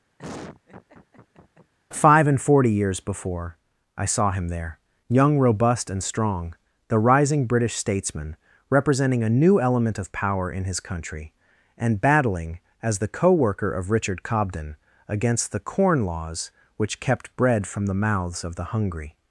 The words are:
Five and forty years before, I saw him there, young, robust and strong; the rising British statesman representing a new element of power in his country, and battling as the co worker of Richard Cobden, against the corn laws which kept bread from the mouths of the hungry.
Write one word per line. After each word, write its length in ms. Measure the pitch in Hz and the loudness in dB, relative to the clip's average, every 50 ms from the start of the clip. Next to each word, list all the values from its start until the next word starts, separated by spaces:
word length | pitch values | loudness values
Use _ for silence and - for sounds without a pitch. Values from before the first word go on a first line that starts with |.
| _ _ _ _ - - - - - - - _ _ _ 185 - _ _ - - _ _ _ - - _ _ - - _ _ - _ _ _ _ _ _ | _ _ _ _ -14 -14 -12 -12 -14 -14 -16 _ _ _ -20 -20 _ _ -20 -20 _ _ _ -20 -20 _ _ -20 -20 _ _ -20 _ _ _ _ _ _
Five 340 | - - - 151 147 160 151 | -4 4 6 8 8 8 6
and 160 | 147 139 127 | 6 2 2
forty 300 | - - 143 139 131 117 | 4 4 4 6 6 4
years 280 | 104 101 101 98 92 - | 4 2 2 0 -2 -4
before, 580 | _ - 95 - - 95 90 85 85 87 85 _ _ _ _ _ _ _ _ | _ -8 -8 -6 -6 -8 -6 -6 -8 -10 -12 _ _ _ _ _ _ _ _
I 100 | - 98 | -6 -4
saw 260 | 95 - - 107 101 | -2 0 0 0 0
him 160 | 92 101 87 | 0 0 -4
there, 320 | 85 87 85 82 82 78 _ _ _ _ _ _ | -4 -4 -4 -6 -8 -10 _ _ _ _ _ _
young, 300 | _ 120 127 139 147 151 | _ 4 4 4 4 4
robust 520 | 139 131 123 110 101 117 117 123 - - - | 4 4 4 4 4 2 2 2 0 -4 -6
and 120 | 95 95 | -6 -6
strong; 540 | - - - 113 110 107 98 87 85 82 82 _ _ _ _ _ _ | -6 -4 -4 -2 -2 0 -2 -4 -6 -8 -12 _ _ _ _ _ _
the 100 | _ 117 | _ 0
rising 480 | 110 107 123 131 143 147 139 156 147 131 | 2 4 4 4 4 4 2 2 0 0
British 300 | 113 123 120 120 107 - | 0 0 0 0 0 -4
statesman 600 | - - 117 101 98 - - - 82 76 78 82 _ _ _ _ _ _ _ | -4 -4 -2 -2 -2 -4 -6 -10 -8 -10 -10 -12 _ _ _ _ _ _ _
representing 520 | 131 139 139 156 139 123 139 131 127 120 | 0 2 2 2 0 2 2 0 2 0
a 80 | 113 110 | 2 2
new 300 | 113 127 156 185 202 180 | 2 4 6 4 4 4
element 380 | 123 127 127 123 117 113 104 | 4 2 2 2 0 0 -2
of 140 | - 92 - | -4 -8 -8
power 380 | - - - 98 98 95 90 90 | -6 -4 -2 -2 -2 -2 -2 -4
in 140 | - 95 92 | -4 -6 -6
his 160 | 95 90 - | -4 -6 -8
country, 520 | - - 95 82 80 - 80 78 78 80 _ _ _ _ _ _ _ _ _ | -8 -8 -10 -10 -10 -10 -12 -12 -14 -16 _ _ _ _ _ _ _ _ _
and 240 | - 117 117 113 98 | -4 0 0 0 2
battling 580 | - 135 147 151 135 117 92 85 82 80 82 - _ _ _ _ | 4 4 4 4 2 0 -2 -4 -6 -8 -10 -12 _ _ _ _
as 160 | - 117 107 | -4 -4 -2
the 100 | 92 107 | -2 -4
co 240 | 101 - - - 180 | -6 -4 2 4 4
worker 400 | 185 165 131 104 95 - 110 92 | 4 4 2 0 0 -2 -4 -4
of 180 | - 95 90 92 | -4 -4 -2 -2
Richard 320 | 110 110 - - 95 85 _ | -2 -2 0 -2 -6 -6 _
Cobden, 520 | - 117 107 104 92 87 82 76 76 76 _ _ _ _ _ _ | -4 -2 -2 -2 -2 -4 -8 -10 -10 -14 _ _ _ _ _ _
against 440 | - - 104 120 117 120 113 - - | -6 -4 -2 0 0 0 -2 -4 -6
the 80 | - 104 | -8 -8
corn 440 | _ - - - 196 185 170 139 107 | _ -6 -2 0 2 2 2 2 0
laws 460 | 90 82 82 82 80 82 - - - _ _ _ _ _ | -2 -4 -6 -8 -8 -10 -10 -12 -14 _ _ _ _ _
which 240 | - 107 104 - _ | -6 -6 -6 -6 _
kept 360 | - - 123 - - - _ | -2 -2 -2 -2 -4 -18 _
bread 320 | - 123 127 120 104 98 | 0 0 2 2 0 -2
from 180 | - - 107 101 | -4 -6 -4 -2
the 80 | 101 92 | -2 -2
mouths 500 | 98 104 107 107 95 87 87 87 - - | 0 0 0 -2 -2 -4 -6 -8 -8 -10
of 120 | 87 85 | -10 -8
the 80 | - 87 | -8 -8
hungry. 500 | - - 110 107 95 85 80 76 73 _ _ _ _ | -6 -4 -2 -2 -2 -4 -6 -10 -12 _ _ _ _